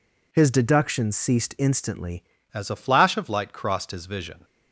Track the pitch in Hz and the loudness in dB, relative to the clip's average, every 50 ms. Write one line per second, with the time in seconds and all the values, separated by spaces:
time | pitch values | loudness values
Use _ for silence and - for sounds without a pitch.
0 | _ _ _ _ _ _ _ 160 156 139 120 135 120 113 151 147 151 - - - | _ _ _ _ _ _ _ 4 4 6 4 2 4 4 4 4 4 0 -2 -2
1 | 117 107 101 - - - 127 117 - - - - 139 135 131 - - - 104 - | -2 -2 -2 -2 0 0 0 0 0 -4 -4 0 0 0 0 0 -2 -6 -6 -6
2 | 87 87 87 87 _ _ _ _ _ _ - 107 98 - 107 - - - 127 143 | -8 -8 -8 -10 _ _ _ _ _ _ -10 -10 -6 -6 -8 -8 0 2 4 4
3 | 180 185 - 220 175 - 104 101 101 - - - - 107 95 95 - - - 90 | 4 4 2 -4 -4 -2 -4 -4 -4 -4 -10 -6 -4 -2 -2 -2 -4 -8 -10 -12
4 | 85 90 101 98 82 - - 87 - _ _ _ _ _ | -10 -8 -8 -8 -8 -10 -14 -18 -20 _ _ _ _ _